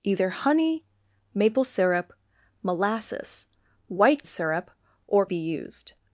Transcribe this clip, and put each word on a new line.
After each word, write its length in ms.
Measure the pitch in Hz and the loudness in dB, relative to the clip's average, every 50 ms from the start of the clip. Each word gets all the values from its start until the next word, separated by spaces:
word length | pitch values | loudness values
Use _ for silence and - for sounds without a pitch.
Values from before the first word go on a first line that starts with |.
| - | 0
Either 260 | 202 196 185 185 185 | 0 0 2 0 -2
honey, 540 | 185 - - 269 302 320 320 320 320 320 _ _ _ _ _ _ _ _ _ _ _ | -2 -2 0 2 2 4 2 0 -2 -4 _ _ _ _ _ _ _ _ _ _ _
maple 320 | 196 208 220 220 262 262 | 2 2 2 2 2 0
syrup, 480 | - - - 185 180 175 175 180 _ - _ _ _ _ _ _ _ _ _ - | 0 0 0 2 2 2 0 -2 _ -18 _ _ _ _ _ _ _ _ _ -4
molasses, 840 | - 180 165 196 208 220 226 214 - - - - - - - - _ _ _ _ _ _ _ _ | -4 0 0 0 0 0 -2 -6 -8 -8 -8 -8 -8 -8 -10 -12 _ _ _ _ _ _ _ _
white 380 | _ 185 185 - 262 302 285 - | _ 2 4 4 4 4 2 -4
syrup 460 | - - - 165 156 156 170 196 - _ _ _ _ _ _ _ | -12 -6 -4 -2 -2 -2 -4 -4 -8 _ _ _ _ _ _ _
or 180 | - 208 202 196 | 2 2 2 2
be 120 | 185 180 | 2 -2
used. 580 | 170 160 160 160 - - - - - - - - _ _ _ | -4 -2 -4 -4 -6 -8 -10 -12 -14 -14 -14 -20 _ _ _